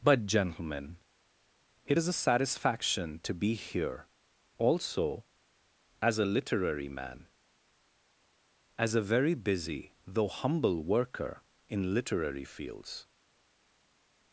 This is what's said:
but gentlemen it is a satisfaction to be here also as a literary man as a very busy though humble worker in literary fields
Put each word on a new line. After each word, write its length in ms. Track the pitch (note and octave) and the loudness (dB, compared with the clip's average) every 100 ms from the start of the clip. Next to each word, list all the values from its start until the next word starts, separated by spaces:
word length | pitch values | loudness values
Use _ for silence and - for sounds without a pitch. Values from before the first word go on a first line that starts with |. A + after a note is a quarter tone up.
but 220 | D3 C3 | 8 6
gentlemen 720 | G#2 G#2+ F#2 E2 E2 C#2+ C#2 F2 _ _ _ _ _ _ _ _ | 6 4 4 -2 -6 -6 -8 -16 _ _ _ _ _ _ _ _
it 140 | - D3 | 0 0
is 100 | E3 | 2
a 60 | |
satisfaction 1080 | - - B2 C3+ - C3+ A2+ - - E2 D#2 | 0 2 4 2 0 0 0 -2 -2 -4 -6
to 100 | - | -6
be 200 | F2+ G2+ | -2 0
here 520 | A2 - - D2+ B1 - _ _ _ _ - | -2 -4 -2 -2 -4 -14 _ _ _ _ 0
also 680 | A#2+ F3 - - D#2+ C#2+ - _ _ _ _ _ _ _ | 2 2 -2 -2 -2 -2 -12 _ _ _ _ _ _ _
as 180 | A2+ A2 | 0 2
a 60 | |
literary 680 | G2+ G2+ - A2 F2 D2+ C#2 | 2 0 0 0 0 -2 -6
man 360 | C2+ C2 B1+ - _ _ _ _ _ _ _ _ _ _ _ _ _ _ - | -8 -10 -12 -20 _ _ _ _ _ _ _ _ _ _ _ _ _ _ -2
as 160 | A2+ | 0
a 80 | A2+ | 2
very 320 | G2 A#2 D3 | 2 2 2
busy 640 | D3+ G2+ F#2 E2 C#2+ - _ | 0 0 -2 -2 -8 -10 _
though 220 | - G2+ G2+ | -4 0 0
humble 580 | - C3 E3 A#2 E2+ | 0 0 2 2 2
worker 560 | D#2 A2 B2 - C#2+ - _ _ _ | 2 0 0 -4 -6 -8 _ _ _
in 280 | G#2 F#2 | -2 0
literary 500 | G#2 A#2+ F#2+ D#2 C#2 | 0 0 -2 -2 -4
fields 600 | C#2 - C2+ G#1 - - - _ _ _ _ _ _ _ _ _ _ _ _ | -10 -10 -10 -10 -12 -14 -16 _ _ _ _ _ _ _ _ _ _ _ _